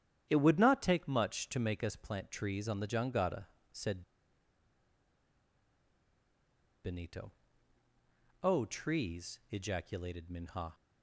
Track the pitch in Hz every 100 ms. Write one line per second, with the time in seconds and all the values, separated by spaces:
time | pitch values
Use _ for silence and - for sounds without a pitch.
0 | _ _ _ 151 147 160 240 269 - 175
1 | - 131 104 - - 131 113 107 107 -
2 | - 98 - - 104 98 110 101 104 113
3 | 127 120 90 90 95 _ _ - 110 95
4 | 90 _ _ _ _ _ _ _ _ _
5 | _ _ _ _ _ _ _ _ _ _
6 | _ _ _ _ _ _ _ _ 92 87
7 | 87 - - _ _ _ _ _ _ _
8 | _ _ _ _ 185 175 110 - - 160
9 | 95 85 85 - _ 104 95 90 - 95
10 | 87 87 85 87 87 92 82 - _ _